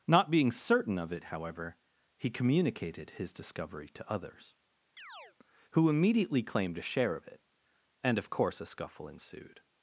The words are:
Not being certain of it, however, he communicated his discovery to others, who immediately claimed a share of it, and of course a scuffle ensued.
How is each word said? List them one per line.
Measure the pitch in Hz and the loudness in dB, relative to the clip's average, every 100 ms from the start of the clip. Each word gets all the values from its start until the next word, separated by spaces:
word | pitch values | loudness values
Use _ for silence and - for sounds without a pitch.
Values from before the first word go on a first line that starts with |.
| - | 6
Not | 170 151 | 4 6
being | 160 127 | 4 4
certain | - - 240 233 92 | 2 2 4 4 -2
of | 82 | -2
it, | 85 | -6
however, | - 80 82 82 85 - _ _ _ _ | -6 -6 -6 -6 -10 -10 _ _ _ _
he | 131 | -4
communicated | - 123 156 160 - 87 80 76 | 2 2 4 2 -2 -8 -8 -14
his | - 90 | -8 -8
discovery | - 95 - 78 76 76 | -8 -10 -8 -8 -10 -12
to | - - | -14 -6
others, | 104 - - - _ _ _ _ - - - - _ - _ _ | -6 -6 -16 -20 _ _ _ _ -20 -18 -18 -20 _ -20 _ _
who | 165 160 | 2 4
immediately | 151 190 233 196 135 | 6 4 4 2 0
claimed | - 113 92 82 | 0 -2 0 -4
a | |
share | - - 117 76 | -4 0 0 -2
of | - | -10
it, | - _ _ _ _ _ _ | -20 _ _ _ _ _ _
and | 131 107 | 0 0
of | - | -2
course | - 98 - | 0 0 -2
a | - | -14
scuffle | - - - 78 | -10 -12 -12 -16
ensued. | 76 - 76 76 - _ _ | -16 -16 -16 -16 -20 _ _